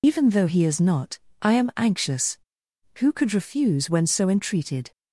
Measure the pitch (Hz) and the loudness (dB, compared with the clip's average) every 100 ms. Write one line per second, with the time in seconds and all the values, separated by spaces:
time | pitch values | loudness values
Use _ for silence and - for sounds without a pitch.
0 | 285 320 262 202 175 175 165 151 175 156 | 2 4 2 4 2 2 2 2 2 0
1 | - - - _ 214 240 240 - 226 180 | -4 -14 -18 _ 0 2 0 -2 -2 -2
2 | - 131 - - _ _ _ _ _ - | -4 -4 -6 -8 _ _ _ _ _ -2
3 | 277 - 240 202 - 285 262 143 143 165 | -2 0 0 0 -2 -2 0 0 0 0
4 | 165 - 190 196 - 185 - 131 123 _ | 0 0 0 0 -2 -6 -4 -8 -8 _
5 | _ | _